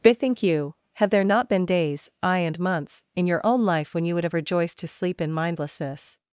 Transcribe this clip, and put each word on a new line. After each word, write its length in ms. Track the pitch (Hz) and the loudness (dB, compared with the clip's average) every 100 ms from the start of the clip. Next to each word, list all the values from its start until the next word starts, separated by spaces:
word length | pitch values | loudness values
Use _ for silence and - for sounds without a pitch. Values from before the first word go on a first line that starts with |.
Bethink 380 | 226 240 262 247 | 6 4 0 0
you, 320 | 196 156 143 - _ | 2 0 -2 -10 _
have 180 | - 202 | -2 2
there 120 | 202 | 4
not 240 | 196 214 247 | 4 2 2
been 160 | 196 | 0
days, 460 | 180 180 156 147 - _ | 2 0 0 -4 -10 _
aye 160 | 180 185 | -2 0
and 180 | 165 156 | -2 -2
months, 460 | 180 175 - - _ | -2 -2 -6 -14 _
in 120 | - 180 | -2 0
your 120 | 170 | 2
own 200 | 214 254 | 2 2
life 280 | 214 160 147 | 2 0 -2
when 100 | 170 | -2
you 120 | 170 | 0
would 80 | 175 | 0
have 100 | 170 | 0
rejoiced 460 | 165 151 175 170 - | -2 0 -2 -2 -4
to 100 | 170 | -10
sleep 320 | - 180 180 | -4 -4 -2
in 100 | 160 | -4
mindlessness? 880 | 160 170 165 147 - 143 139 - - _ | -2 -4 -4 -6 -6 -8 -8 -14 -18 _